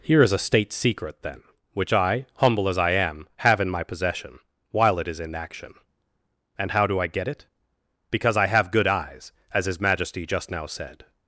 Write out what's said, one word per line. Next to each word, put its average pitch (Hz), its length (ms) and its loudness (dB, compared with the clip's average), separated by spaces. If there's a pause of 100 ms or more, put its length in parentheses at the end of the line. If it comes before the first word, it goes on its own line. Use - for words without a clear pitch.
Here 156 200 6
is 101 80 6
a 95 80 2
state - 340 0
secret, - 480 -4
then, 67 200 -10 (320)
which 98 200 -2
I, 104 320 0 (120)
humble 110 300 4
as 92 100 0
I 87 140 2
am, 82 460 -2
have 110 220 4
in 95 100 0
my 87 140 -4
possession, 85 560 -6 (320)
while 107 300 4
it 80 80 -6
is 80 100 -10
in 80 160 -10
action. - 400 -12 (800)
And 98 140 -6
how 104 160 2
do 95 140 -2
I 87 80 -2
get 92 200 -2
it? - 180 -10 (640)
Because - 280 0
I 101 100 4
have 98 240 2
good 104 160 4
eyes, 92 460 -4 (200)
as 98 120 0
his 90 160 -4
majesty 92 440 -2
just 92 280 -4
now 78 140 -6
said. - 380 -14 (220)